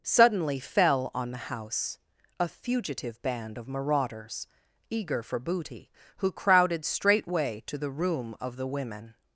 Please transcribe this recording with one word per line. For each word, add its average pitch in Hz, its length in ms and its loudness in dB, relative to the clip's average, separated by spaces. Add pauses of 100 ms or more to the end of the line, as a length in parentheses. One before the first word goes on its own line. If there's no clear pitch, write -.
Suddenly 185 560 4
fell 139 540 2
on 123 160 -2
the 123 200 -10
house 113 500 -6 (400)
a 175 80 2
fugitive 160 720 -4
band 113 380 -4
of 117 80 -10
marauders, 135 800 -2 (420)
Eager 156 320 -2
for 123 160 -4
booty, 139 540 -4 (260)
who 190 140 0
crowded 180 520 4
straightway 175 840 0
to 147 100 -6
the 143 140 -4
room 139 480 -2
of 123 160 -6
the 131 100 -4
women. 117 480 -6 (220)